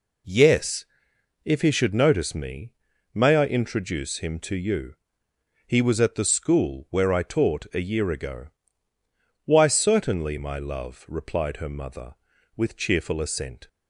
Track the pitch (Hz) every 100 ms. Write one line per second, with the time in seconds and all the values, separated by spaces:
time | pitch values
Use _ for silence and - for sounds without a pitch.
0 | _ _ 98 98 151 90 - - - _
1 | _ _ _ _ - 151 160 - 113 104
2 | 147 107 78 80 67 67 117 _ _ _
3 | _ 101 127 156 143 123 110 113 92 80
4 | 69 - 82 80 - 95 95 90 64 -
5 | _ _ _ _ _ _ _ 123 123 110
6 | 117 - 107 - - 165 80 67 - 92
7 | 95 90 87 - 120 76 - - 90 110
8 | 98 73 69 62 65 _ _ _ _ _
9 | _ _ _ _ - 156 156 - - 214
10 | - 92 76 73 71 71 71 67 64 64
11 | - 78 - 87 76 - 78 71 67 -
12 | 62 - _ _ _ - 113 - - 87
13 | - 80 78 - 67 64 - _